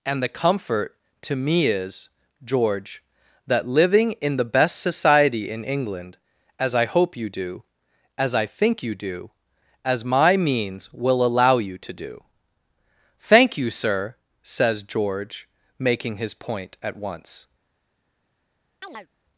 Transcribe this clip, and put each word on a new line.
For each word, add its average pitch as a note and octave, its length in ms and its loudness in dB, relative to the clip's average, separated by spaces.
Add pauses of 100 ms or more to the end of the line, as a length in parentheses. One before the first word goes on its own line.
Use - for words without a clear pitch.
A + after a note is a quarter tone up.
And C#3 180 -2
the B2 60 -2
comfort D3 640 0 (280)
to C#3+ 120 -4
me D3 320 2
is, G2 420 -4 (340)
George, A2+ 600 -2 (440)
that A#2+ 200 0
living F#3 460 4
in C#3+ 240 -2
the B2 80 0
best C3 360 2
society D3 680 2
in A2+ 140 -8
England, G2+ 540 -6 (420)
as C3 140 0
I A#2 120 4
hope F3 320 0
you A2+ 120 -6
do; F#2 340 -8 (540)
as C3 180 0
I A2 100 2
think A3 380 -2
you A2 120 -4
do; F#2+ 340 -8 (540)
as B2+ 220 -2
my C#3+ 320 4
means A#2 560 -2
will B2 300 0
allow B2 360 4
you F#2+ 180 -6
to - 160 -12
do" D2+ 300 -12 (960)
"Thank A#3 400 6
you, B2 100 -2
sir," G#2 460 -2 (260)
says A2 440 0
George, G2+ 640 -4 (320)
making A#2+ 340 -2
his G#2 180 -6
point G2 480 -10
at G#2+ 140 -8
once. F#2+ 540 -10 (1900)